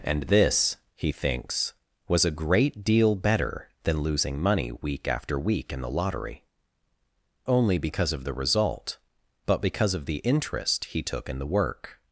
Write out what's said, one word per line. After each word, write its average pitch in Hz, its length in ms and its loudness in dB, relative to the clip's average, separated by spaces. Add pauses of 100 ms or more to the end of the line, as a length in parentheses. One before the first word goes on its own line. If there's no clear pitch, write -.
And 73 200 0
this 85 540 2 (180)
he 78 160 -2
thinks - 600 -4 (340)
was 87 180 2
a 85 60 2
great 90 520 0
deal 110 320 4
better 95 540 -2 (140)
than 78 180 0
losing 71 380 0
money 82 320 0
week 69 360 -4
after 69 320 -2
week 82 320 -2
in 65 100 -6
the 62 80 -4
lottery, 67 540 -4 (1040)
only 120 300 4
because 80 340 0
of 69 120 -4
the 67 100 -4
result, 67 640 0 (480)
but - 160 2
because 98 320 0
of 76 120 -4
the 78 120 -2
interest - 680 -2
he - 160 -4
took - 280 -6
in 67 100 -4
the 69 60 -4
work. 80 540 -2 (120)